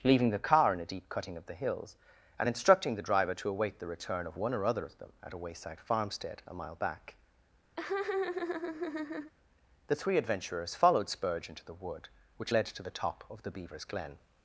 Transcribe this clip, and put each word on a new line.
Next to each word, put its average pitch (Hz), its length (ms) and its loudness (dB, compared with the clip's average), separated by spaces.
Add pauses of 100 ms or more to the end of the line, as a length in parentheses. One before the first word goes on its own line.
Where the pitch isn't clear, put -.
Leaving 123 280 8
the 104 80 0
car 147 340 6
in 87 60 -2
a 85 60 -6
deep 92 240 -10
cutting 95 280 -6
of 82 80 -12
the 87 80 -12
hills 98 420 -4 (440)
and 113 100 2
instructing 156 480 6
the 98 60 -6
driver 95 320 4
to 104 160 -2
await 98 300 -2
the 90 60 -8
return 87 400 -4
of 82 120 -10
one 113 160 -2
or 101 100 -2
other 107 220 2
of - 120 -16
them - 140 -16 (100)
at - 120 -12
a 90 40 -10
wayside 85 420 -10
farmstead 104 680 -2
a - 60 -12
mile 82 220 -8
back, - 400 -6 (2750)
the 151 80 2
three 190 220 0
adventurers 95 560 -2
followed 160 360 6
Spurge 85 400 -2
into 80 160 -14
the 85 120 -14
wood 85 300 -10 (300)
which 117 160 -2
led 110 160 4
to - 180 -12
the 90 80 -8
top - 380 -4
of 110 140 -14
the 101 80 -6
Beaver's 87 340 -10
Glen. 76 340 -8 (260)